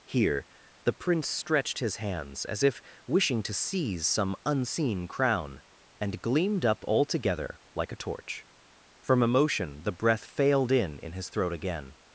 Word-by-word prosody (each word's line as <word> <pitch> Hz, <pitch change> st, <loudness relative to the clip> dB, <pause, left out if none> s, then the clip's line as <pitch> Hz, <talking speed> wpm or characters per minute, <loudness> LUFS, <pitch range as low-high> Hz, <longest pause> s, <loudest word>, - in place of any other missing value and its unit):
Here -, -, +1 dB, 0.4 s
the -, -, +3 dB
prince 170 Hz, -4 st, 0 dB
stretched 155 Hz, -3 st, +1 dB
his 115 Hz, -6 st, -1 dB
hands, 85 Hz, -10 st, -5 dB
as 105 Hz, -, -3 dB
if 140 Hz, -3 st, +3 dB, 0.2 s
wishing 135 Hz, -, +3 dB
to 105 Hz, -, -4 dB
seize 100 Hz, -, 0 dB
some 95 Hz, -2 st, +2 dB
unseen 130 Hz, -, 0 dB
crown, 90 Hz, -, 0 dB, 0.4 s
and 105 Hz, 0 st, -4 dB
gleamed 175 Hz, -, +1 dB
up 110 Hz, -2 st, +2 dB
altogether, -, -, +1 dB, 0.2 s
like -, -, -3 dB
a -, -, -10 dB
torch; -, -, -7 dB, 0.6 s
from 130 Hz, -1 st, +4 dB
emotion 115 Hz, -, +2 dB
the -, -, -1 dB
breath 110 Hz, +4 st, +2 dB
failed 140 Hz, -2 st, +2 dB
in 100 Hz, -, +2 dB
in 85 Hz, +3 st, -11 dB
his 95 Hz, 0 st, -6 dB
throat 90 Hz, -2 st, -1 dB
again. 80 Hz, -5 st, -6 dB
110 Hz, 155 wpm, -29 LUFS, 90-135 Hz, 0.6 s, from